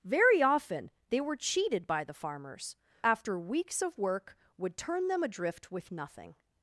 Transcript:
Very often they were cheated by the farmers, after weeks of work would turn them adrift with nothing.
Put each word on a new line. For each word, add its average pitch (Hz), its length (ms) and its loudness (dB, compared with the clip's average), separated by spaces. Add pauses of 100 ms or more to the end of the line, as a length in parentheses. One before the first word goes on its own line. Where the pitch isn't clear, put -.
Very 359 380 6
often 269 480 2 (200)
they 254 120 2
were 294 140 -4
cheated 285 500 0
by 156 180 0
the 147 100 -10
farmers, 139 640 -10 (280)
after 220 360 2
weeks 240 420 -2
of 359 160 -2
work 190 400 -2 (200)
would - 200 -4
turn 370 300 -2
them 370 160 0
adrift 180 480 -4
with 180 180 -8
nothing. 143 460 -12 (260)